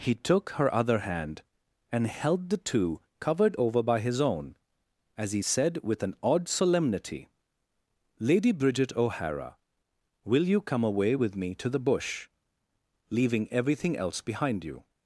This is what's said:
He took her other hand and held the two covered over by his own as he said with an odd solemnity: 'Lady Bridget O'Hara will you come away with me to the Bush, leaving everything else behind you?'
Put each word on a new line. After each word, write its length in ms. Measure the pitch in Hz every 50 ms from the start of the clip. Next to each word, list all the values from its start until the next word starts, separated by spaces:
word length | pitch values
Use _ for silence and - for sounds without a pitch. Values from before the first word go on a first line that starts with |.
He 140 | - 131 117
took 340 | - - - 175 202 - -
her 220 | - - 143 135 -
other 260 | 113 117 120 117 107
hand 440 | 101 101 87 85 78 76 78 - _ _ _ _ _ _ _ _ _ _
and 160 | - 117 117
held 420 | 110 - - - 147 175 185 185 180
the 80 | 208
two 440 | - _ - - 113 90 85 80 - _ _ _ _
covered 360 | - 151 160 170 214 214 - -
over 240 | 123 113 113 120 113
by 160 | 120 117 110
his 200 | 104 123 123 127
own 380 | 147 135 95 78 71 67 - _ _ _ _ _ _ _ _ _ _ _ _
as 160 | - 107 98
he 120 | 104 104
said 420 | 98 - - 131 135 170 170 175 -
with 200 | 107 110 - 101
an 120 | 98 - _ -
odd 240 | 117 147 180 175
solemnity: 800 | - - - 190 180 175 175 165 127 101 87 - - 80 67 - _ _ _ _ _ _ _ _ _ _ _ _ _ _ _ _ _ _ _
'Lady 320 | 110 120 160 208 196 247
Bridget 440 | 214 147 131 135 127 131 135 123 -
O'Hara 600 | 117 120 117 - - 90 80 76 69 64 64 - _ _ _ _ _ _ _ _ _ _ _ _ _ _
will 220 | 101 117 143 180
you 140 | 180 196 208
come 240 | - - 143 120 113
away 320 | 110 101 101 98 107 131
with 200 | 135 123 104 95
me 200 | 98 92 90 92
to 160 | - - 123
the 80 | 127 139
Bush, 500 | 123 135 120 80 - - - - - _ _ _ _ _ _ _ _ _ _ _ _ _ _ _ _ _
leaving 420 | 107 117 127 120 120 110 107 -
everything 460 | 120 123 120 143 151 - - 175 156
else 240 | - 92 87 - -
behind 440 | - - 107 - 151 139 113 92 80
you?' 180 | 78 65 - - _ _ _ _